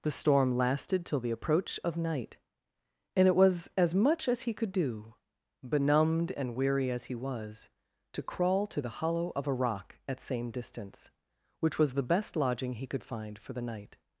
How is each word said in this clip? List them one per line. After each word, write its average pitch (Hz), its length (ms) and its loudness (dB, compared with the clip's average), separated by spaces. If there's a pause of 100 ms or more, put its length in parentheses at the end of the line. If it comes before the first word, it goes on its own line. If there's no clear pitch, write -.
The 156 80 0
storm 135 440 4
lasted 135 500 0
till 143 140 -2
the 120 120 -2
approach 156 520 -2
of 165 120 -2
night, 165 420 -4 (760)
and 185 120 6
it 180 80 6
was 185 420 4
as 170 160 4
much 240 340 2
as 247 140 0
he 226 120 -2
could 208 180 -2
do, 113 420 -2 (500)
benumbed 151 680 2
and 123 240 -4
weary 135 340 0
as 123 160 -4
he 127 100 -6
was, 113 540 -8 (440)
to 139 100 -6
crawl 185 440 0
to - 140 -4
the 120 80 -4
hollow 170 460 -2
of 143 120 -2
a 139 60 0
rock 120 540 -2
at 127 120 -6
same 120 300 -4
distance, 113 600 -10 (480)
which 160 180 0
was 143 160 2
the 135 100 0
best 170 320 0
lodging 127 380 0
he 120 140 -8
could 131 160 -4
find 107 340 -8
for - 160 -12
the 120 80 -4
night. 110 360 -8 (220)